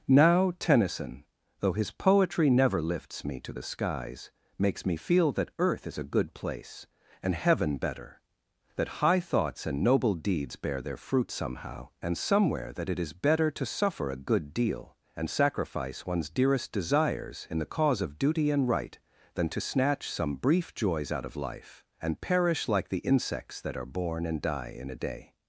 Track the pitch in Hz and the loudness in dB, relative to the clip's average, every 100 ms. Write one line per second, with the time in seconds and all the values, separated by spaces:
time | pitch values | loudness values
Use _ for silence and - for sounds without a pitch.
0 | - 135 165 175 185 175 - 131 92 - | 6 8 8 6 2 0 4 4 4 -2
1 | 67 65 - _ _ _ 98 90 107 - | -8 -10 -16 _ _ _ 0 0 -2 2
2 | 190 196 185 - 151 123 131 92 80 85 | 4 6 4 2 4 6 4 2 0 -2
3 | - - 78 65 - 60 - - 98 73 | -6 -8 -6 -6 -8 -8 -10 -4 -2 -2
4 | 60 64 - _ _ - 98 92 92 85 | -6 -10 -16 _ _ 0 0 2 -2 -2
5 | - 175 160 98 87 - 180 104 - 78 | 2 4 4 0 -4 0 0 0 -6 -6
6 | 71 113 85 - 87 64 - - - _ | 0 0 0 -4 -6 -6 -10 -18 -20 _
7 | _ - 92 85 170 131 82 69 76 64 | _ -6 -2 0 2 2 2 0 -2 -4
8 | 58 - _ _ _ _ _ - 82 - | -14 -18 _ _ _ _ _ -4 -4 0
9 | 156 185 175 120 78 - - 69 104 131 | 2 2 0 0 0 -4 -4 0 4 4
10 | 113 87 101 85 67 - 82 67 67 67 | 2 0 0 0 -2 -6 -4 -4 -6 -8
11 | - 131 - - 69 62 - 60 64 _ | -2 0 0 -4 -6 -6 -10 -12 -14 _
12 | 90 85 - 202 180 73 58 62 85 87 | -4 -4 2 2 4 0 -4 -6 -4 -2
13 | 80 - 143 156 156 - 131 - 202 - | -4 -2 0 2 0 -2 -6 -2 -2 -2
14 | 71 67 67 107 73 85 117 60 - _ | -6 -4 0 0 0 -2 -2 -2 -10 _
15 | _ - 82 - 143 - 82 - 65 65 | _ -6 -4 2 0 0 -4 -4 -6 -6
16 | - 87 76 - 131 135 - 104 85 143 | -4 -2 -2 0 2 0 -2 -6 0 2
17 | 151 64 55 60 - 80 76 - 156 113 | 2 -2 -6 -12 -6 -4 -2 0 0 2
18 | 85 73 139 160 147 143 123 87 57 - | -2 0 0 2 0 2 2 0 -2 -12
19 | _ _ _ - 82 - - 131 135 143 | _ _ _ -2 -2 -2 -2 0 2 0
20 | - - 76 67 131 180 - - 104 80 | -6 -4 -2 0 2 2 0 -2 0 0
21 | 73 73 62 76 67 55 - - _ _ | -2 -4 -4 -6 -6 -8 -16 -20 _ _
22 | 80 78 - 180 175 160 - 101 - 95 | -4 -4 -2 0 0 -2 0 -2 0 -4
23 | - 131 - 64 - - 76 67 62 85 | 2 2 2 -8 -8 -10 -8 -6 -6 -4
24 | 87 82 82 80 80 71 58 55 67 65 | -2 -2 -2 -2 -2 -4 -6 -10 -10 -6
25 | 76 58 - _ | -6 -6 -14 _